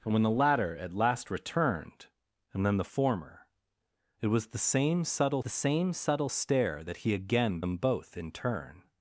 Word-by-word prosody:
And 110 -2 -1
when 110 0 +5
the 110 - +4
latter 135 - +3
at 90 -1 -9
last 120 +4 +1
returned, - - -2 0.5
and 95 +1 -1
then 100 0 +3
the 95 - +1
former, 130 - -2 0.7
it - - -1
was 110 +1 +1
the 115 - -9
same 155 +6 +3
subtle 140 -4 +1
the - - -5
same 160 +6 +1
subtle 150 -4 -1
stare 125 - 0
that 85 +1 -8
he 110 - 0
again 100 -1 0
them 90 0 -3
both 125 -3 -2
in 80 -2 -8
turn. - - -6
115 Hz, 180 wpm, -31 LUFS, 95-140 Hz, 0.7 s, when